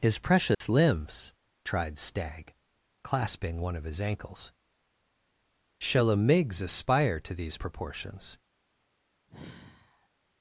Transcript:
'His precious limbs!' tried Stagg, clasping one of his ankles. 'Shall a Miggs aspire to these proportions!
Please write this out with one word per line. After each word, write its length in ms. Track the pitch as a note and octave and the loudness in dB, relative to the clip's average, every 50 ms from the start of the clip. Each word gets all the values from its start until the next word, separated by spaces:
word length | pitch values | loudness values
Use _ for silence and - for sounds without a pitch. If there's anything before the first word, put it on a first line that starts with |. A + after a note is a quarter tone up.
'His 160 | - A2+ - | 4 4 2
precious 500 | - - - F3+ F3+ - - A2 _ - | 2 2 4 4 4 4 2 0 _ 2
limbs!' 640 | - G#2+ C#3 E3+ D#3 G#2 D#2 D2+ - - - - - _ _ _ _ _ _ _ | 2 4 4 6 4 4 2 -2 -6 -8 -8 -8 -12 _ _ _ _ _ _ _
tried 340 | - - F2+ E2 D#2 D2+ | -2 -2 -2 -2 -2 -4
Stagg, 560 | - - - - G#2 E2+ D2+ D2+ D#2 D#2 - _ _ _ _ _ _ _ _ _ _ - | -2 -4 -2 -2 -4 -6 -6 -10 -14 -18 -20 _ _ _ _ _ _ _ _ _ _ -6
clasping 580 | - - C3 A#2 A2 - - - E2+ E2+ E2+ | -4 -2 -2 0 -2 -2 -2 -4 -6 -4 -4
one 160 | E2+ F2+ F2 | -4 -4 -4
of 80 | E2 D2+ | -4 -6
his 160 | E2 D2+ F2 | -6 -4 -4
ankles. 520 | G2+ G#2 G#2 - - - - - - - _ _ _ _ _ _ _ _ _ _ _ _ _ _ _ _ _ _ _ _ _ _ _ _ _ _ | -2 -2 -2 -4 -8 -14 -14 -14 -16 -16 _ _ _ _ _ _ _ _ _ _ _ _ _ _ _ _ _ _ _ _ _ _ _ _ _ _
'Shall 320 | - - - C3 A#2 A2+ | -6 0 2 4 4 6
a 40 | G#2+ | 4
Miggs 460 | G2+ G#2 B2 D#3 F#3 E3 A#2 F#2 - | 4 6 6 6 4 4 0 -2 -4
aspire 580 | F#2+ F2 - - - - B2+ C#3 D3+ A#2 E2+ D#2 | 0 0 0 0 2 2 2 4 4 2 0 -2
to 140 | - - F2+ | -4 -8 -8
these 240 | E2+ E2+ D#2+ - | -6 -6 -6 -6
proportions! 840 | - - - - - E2+ D2 - - - G2 G2 F#2 - - - _ _ _ _ _ _ _ _ _ _ _ _ _ _ _ _ _ _ _ - - - - - - - - - _ _ _ _ _ _ _ _ _ _ _ _ _ | -6 -6 -8 -6 -8 -10 -10 -8 -10 -12 -12 -12 -10 -10 -10 -10 _ _ _ _ _ _ _ _ _ _ _ _ _ _ _ _ _ _ _ -20 -18 -18 -18 -18 -20 -20 -20 -20 _ _ _ _ _ _ _ _ _ _ _ _ _